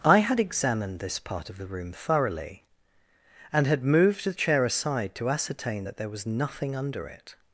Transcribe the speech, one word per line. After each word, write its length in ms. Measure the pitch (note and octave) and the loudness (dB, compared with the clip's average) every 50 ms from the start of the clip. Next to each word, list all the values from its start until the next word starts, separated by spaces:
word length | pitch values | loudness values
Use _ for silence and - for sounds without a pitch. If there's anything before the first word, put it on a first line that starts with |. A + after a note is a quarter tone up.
| - | 8
I 160 | D#3 F3 G#3+ | 8 8 8
had 200 | G#3 A3 C4 A#3 | 6 4 2 0
examined 600 | G#3+ F3+ - - - C3 A2+ A2 G#2 G2 F#2+ F2 | 0 0 -2 -2 0 0 0 0 -2 -4 -6 -6
this 200 | G2+ F2+ - - | -6 -6 -6 -8
part 320 | - - G2+ F2 - - | -8 -6 -8 -8 -8 -10
of 80 | F#2+ F#2+ | -10 -12
the 80 | F#2+ | -10
room 260 | F#2 F#2+ F2+ F2 F2 F2 | -8 -8 -8 -8 -8 -10
thoroughly, 720 | - - - D#3+ D3+ C3+ G#2+ E2+ D#2 D#2 D#2 F#2+ - _ _ _ _ _ _ _ _ _ _ _ _ _ _ _ - - - - | -10 -2 0 2 2 2 0 -2 -4 -8 -10 -12 -16 _ _ _ _ _ _ _ _ _ _ _ _ _ _ _ -20 -14 -2 0
and 140 | D3+ C#3+ | 2 2
had 160 | C3+ D#3 C3+ B2 | 2 2 2 4
moved 420 | C3+ D3 D#3+ F3+ G3+ G3+ - - | 4 6 6 6 6 4 2 -4
the 80 | G3 F3+ | -6 -4
chair 320 | - - E3 D#3 C#3 B2+ | -2 0 2 4 4 4
aside 480 | A#2 - - - D3+ C#3+ B2 G#2+ F#2+ - | 2 0 -2 -2 -2 -2 -2 -2 -4 -6
to 140 | - A#2 B2 | -4 -2 -2
ascertain 560 | C#3 D3 - - C#3 - - B2+ A2 G#2 F#2+ | -2 -2 -2 -6 -8 -6 -4 -4 -4 -4 -6
that 140 | G2 - | -8 -6
there 120 | - A2 G#2 | -6 -8 -8
was 160 | G#2 G#2 G2+ | -8 -6 -4
nothing 480 | A2 A2 A#2 D3 C3+ - - C#3+ C#3 C3+ | -4 -2 -2 -2 -4 -4 -6 -6 -4 -4
under 320 | C3 C#3 C#3+ C3 G2+ D#2 | -4 -4 -4 -6 -6 -8
it. 300 | - - - _ - - _ _ _ | -10 -14 -16 _ -20 -20 _ _ _